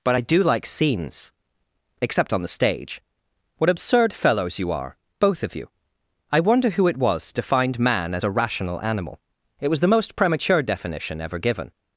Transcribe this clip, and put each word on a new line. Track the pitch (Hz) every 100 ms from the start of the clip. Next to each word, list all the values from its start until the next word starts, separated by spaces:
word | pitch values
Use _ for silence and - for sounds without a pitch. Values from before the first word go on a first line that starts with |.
But | -
I | 123
do | 120 165
like | 175 117 -
scenes, | - 156 104 73 - - _ _ _ _ _ _ _
except | 123 - 151
on | 98
the | 87
stage. | - 117 71 67 - _ _ _ _ _ _
What | 160
absurd | 175 - 240 226
fellows | - 151 110 90 -
you | 87
are, | 78 65 - _ _
both | 202 175
of | -
you! | - - _ _ _ _ _ _
I | 151
wonder | 170 247 247
who | 180 180
it | 135
was | 120 82 -
defined | - - 131 127 120
man | 123 107 85
as | 90
a | 104
rational | 104 117 - 92 90
animal. | 110 107 85 - _ _ _ _
It | 143
was | 156
the | 175
most | 226 214
premature | - 185 - - 175
definition | 117 95 90 76 - 80
ever | 82 87
given. | 117 113 69 _ _